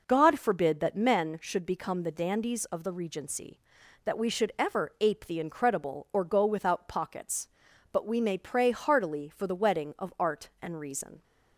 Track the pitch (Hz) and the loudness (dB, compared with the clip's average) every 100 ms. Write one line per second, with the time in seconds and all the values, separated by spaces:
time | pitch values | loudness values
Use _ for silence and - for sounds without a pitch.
0 | - 262 311 294 - 175 165 151 165 185 | 4 6 6 6 0 2 2 4 0 2
1 | 240 208 160 165 - 196 175 185 - 185 | 2 2 0 -6 -4 -4 -4 -6 -4 -4
2 | 170 156 170 214 233 240 - 170 185 180 | -4 -4 -2 -2 -2 -4 -6 -6 -6 -6
3 | 170 151 139 - - - _ _ - _ | -8 -8 -8 -10 -10 -20 _ _ -20 _
4 | - 214 233 - 214 - 339 208 156 _ | -6 -2 -2 0 -2 0 0 0 -4 _
5 | 214 208 - 165 156 - 240 185 143 139 | 2 2 -6 -6 -6 0 2 2 -4 -10
6 | - 202 170 202 208 208 185 175 - 180 | -2 -2 2 4 4 2 0 0 -2 -6
7 | 160 - - - - _ _ _ _ 185 | -6 -10 -8 -8 -8 _ _ _ _ -2
8 | 208 233 220 190 - 247 247 233 - 285 | 0 0 0 -2 -2 2 2 2 2 2
9 | 175 151 147 - 190 180 214 165 147 - | 2 -4 -8 -8 -6 2 2 2 -4 -8
10 | 185 - 170 147 - _ - 165 147 139 | -10 -2 -2 -2 -12 _ -10 -8 -8 -8
11 | - - _ _ _ | -10 -16 _ _ _